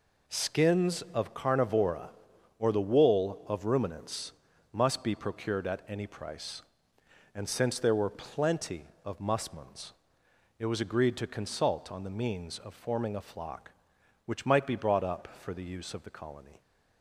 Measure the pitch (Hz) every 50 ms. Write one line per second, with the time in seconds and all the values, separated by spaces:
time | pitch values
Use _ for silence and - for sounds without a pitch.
0 | _ _ _ _ _ _ - - - - - 147 156 165 175 185 180 180 175 -
1 | - - - 117 110 - - - - 135 131 135 123 104 107 110 101 90 82 73
2 | 65 - - - - _ _ _ _ _ _ _ 110 113 104 104 98 98 117 143
3 | 156 131 107 95 92 98 95 - - - 107 98 95 107 127 135 113 87 80 78
4 | - - - - - - - _ _ _ _ _ _ _ - 104 120 131 - -
5 | - 117 101 - - 104 95 - - 110 104 98 90 92 95 - - - 104 101
6 | 104 98 - - 78 78 78 78 - - - - - _ _ _ _ _ _ _
7 | _ _ - - _ _ _ 101 101 - - - 131 123 113 - - 117 110 107
8 | 104 95 - - - - - - 147 160 170 - - - 92 80 76 - _ _
9 | _ 101 95 - 101 104 110 110 - - - 80 71 65 - - - - _ _
10 | _ _ _ _ _ _ _ _ _ _ _ _ 113 113 117 107 117 92 104 117
11 | 127 123 107 - 117 - - - 104 - - - 151 131 87 76 - - 95 92
12 | 95 98 95 107 123 120 101 90 85 80 - - - 107 - - - 120 117 117
13 | 117 107 104 101 - - - - 85 80 64 - - - _ _ _ _ _ _
14 | _ _ _ _ _ - 113 - - 131 139 139 135 135 123 101 - 107 101 98
15 | 92 90 87 - - - - - - - 90 90 92 90 92 90 85 - - 92
16 | - - - - 85 76 71 71 67 71 71 - _ _ _ _ _ _ _ _